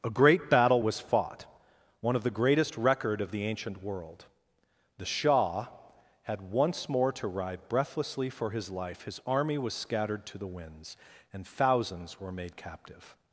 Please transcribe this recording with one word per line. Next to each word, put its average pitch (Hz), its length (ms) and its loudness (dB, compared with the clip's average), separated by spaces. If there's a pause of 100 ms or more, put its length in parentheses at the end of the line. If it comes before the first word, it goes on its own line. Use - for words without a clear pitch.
A 123 60 -2
great 147 400 6
battle 123 320 8
was 110 220 0
fought - 440 0 (540)
one 120 160 0
of 113 80 0
the 117 80 0
greatest 135 460 2
record 117 420 2
of 101 120 -4
the 104 120 -4
ancient 104 400 -6
world. 87 420 -10 (760)
The 92 60 -8
Shah 110 600 2 (580)
had 98 300 -8
once 147 340 0
more 131 240 2
to 127 160 -8
ride 92 400 -6
breathlessly 135 640 -2
for 113 220 -4
his 101 180 -6
life, 92 340 -8
his - 240 -10
army 147 300 0
was 123 160 -4
scattered 107 540 -4
to - 100 -14
the 98 100 -8
winds, 80 480 -12 (380)
and 98 120 -10
thousands 113 760 0
were 95 100 -8
made 90 240 -8
captive. - 600 -18 (160)